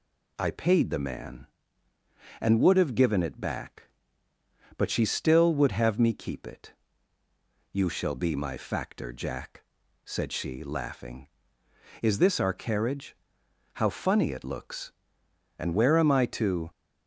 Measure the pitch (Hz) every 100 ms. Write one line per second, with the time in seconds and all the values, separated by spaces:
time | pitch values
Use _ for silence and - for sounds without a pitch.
0 | _ _ _ - 92 - 170 185 95 76
1 | 69 62 58 64 69 _ _ _ _ _
2 | _ _ - - 113 113 151 185 165 113
3 | 123 101 82 117 85 65 117 - _ _
4 | _ _ _ _ _ _ - - 101 -
5 | 110 - 160 165 170 147 139 98 113 104
6 | 117 113 - 76 57 - - _ _ _
7 | _ _ _ _ _ _ _ 98 92 -
8 | 82 65 85 71 71 64 - 92 65 -
9 | 62 62 76 64 - - _ _ _ _
10 | - - 73 - 78 65 76 73 60 -
11 | 60 64 69 _ _ _ _ _ - -
12 | 113 101 185 - 98 - - 107 117 143
13 | - _ _ _ _ _ _ - 107 -
14 | 185 214 110 65 65 64 - - - _
15 | _ _ _ _ _ - 85 85 123 160
16 | 156 135 123 - 104 90 82 _ _ _